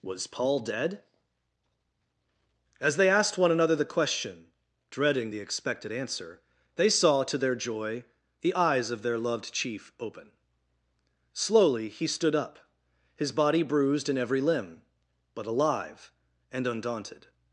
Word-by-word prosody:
Was 95 0 -7
Paul 135 +3 -1
dead? - - -4 1.8
As 155 - +1
they 195 -1 +6
asked 205 +1 +4
one 180 -2 +5
another 165 0 +4
the 150 -1 0
question, 95 - -2 0.4
dreading 130 -5 0
the 105 -1 -8
expected 100 - -5
answer, - - -7 0.3
they - - +4
saw, 155 -10 +5
to 145 - -3
their 130 -2 0
joy, 115 0 -5 0.4
the 175 - +1
eyes 140 -10 +2
of 120 -3 -6
their 120 -1 -1
loved 115 -2 -4
chief - - -5
open. - - -11 1.0
Slowly 135 - +4
he 160 +10 -5
stood 155 0 0
up, 150 -2 -2 0.6
his 145 - -2
body 150 +3 +3
bruised 145 -2 +1
in 140 -2 0
every 130 +2 0
limb; 135 - -1 0.5
but - - -9
alive - - -2 0.4
and 130 -1 -4
undaunted. 115 -2 -6
135 Hz, 135 wpm, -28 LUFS, 120-160 Hz, 1.8 s, they